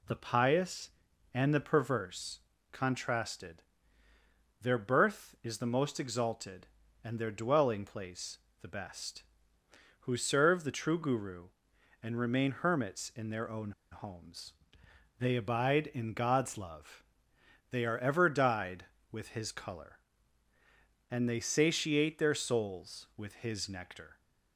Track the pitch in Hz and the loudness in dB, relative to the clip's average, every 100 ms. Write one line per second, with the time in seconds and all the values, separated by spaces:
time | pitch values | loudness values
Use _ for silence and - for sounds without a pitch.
0 | - 117 - 120 127 165 185 - - _ | -4 -6 2 4 6 4 2 -8 -14 _
1 | _ _ _ 123 139 147 - 156 123 120 | _ _ _ 0 4 2 4 2 4 -2
2 | 92 - - - _ _ _ - 131 123 | -2 -10 -12 -14 _ _ _ -2 0 0
3 | - 117 107 - 90 82 _ _ _ _ | 0 -2 -2 -8 -14 -16 _ _ _ _
4 | _ _ _ _ _ _ 120 123 101 135 | _ _ _ _ _ _ 0 0 4 4
5 | 208 208 - - 117 110 120 127 143 - | 4 2 -18 -12 -10 -4 0 2 0 -2
6 | 135 117 113 110 101 92 - _ _ _ | -4 0 -2 -2 -12 -14 -18 _ _ _
7 | 113 113 113 101 113 156 135 104 101 107 | -8 -4 -4 -4 2 4 4 0 -6 -10
8 | 90 90 - - _ _ 87 101 90 - | -10 -10 -12 -14 _ _ -12 -10 -10 -10
9 | - - - _ _ _ _ - - _ | -12 -12 -20 _ _ _ _ -20 -20 _
10 | - 123 - 139 156 180 151 - - 165 | -4 -2 2 6 6 4 -2 -4 -2 0
11 | 156 117 101 90 87 _ _ _ _ _ | 0 -2 -2 -10 -16 _ _ _ _ _
12 | 113 117 120 127 139 123 175 165 101 - | -6 -2 0 2 2 0 0 2 0 -6
13 | - - 110 110 113 110 107 - _ - | -10 -8 -6 -4 -4 -6 -8 -10 _ -12
14 | 107 87 82 87 - _ _ - - - | -12 -12 -16 -16 -16 _ _ -20 -20 -20
15 | _ _ 123 123 104 117 127 147 151 123 | _ _ 0 0 0 2 4 2 0 -6
16 | 113 101 120 131 127 - 90 78 - - | -4 0 4 4 2 -8 -10 -12 -18 -20
17 | _ _ _ _ _ - _ 127 117 117 | _ _ _ _ _ -20 _ -2 0 2
18 | 123 151 175 139 131 110 92 90 87 _ | 2 4 4 6 4 4 -2 -8 -14 _
19 | _ 110 104 117 110 - - 87 69 - | _ -12 -8 -8 -6 -8 -10 -10 -14 -20
20 | _ _ _ _ _ _ _ _ _ _ | _ _ _ _ _ _ _ _ _ _
21 | _ 123 120 117 - - 160 156 160 147 | _ -2 0 0 0 4 4 4 2 2
22 | 156 156 151 143 - 120 104 92 87 - | 2 2 0 0 0 0 0 -8 -12 -16
23 | - - 101 - 117 104 98 92 90 - | -16 -12 -12 -6 -6 -4 -6 -8 -10 -16
24 | 78 - _ _ _ | -18 -20 _ _ _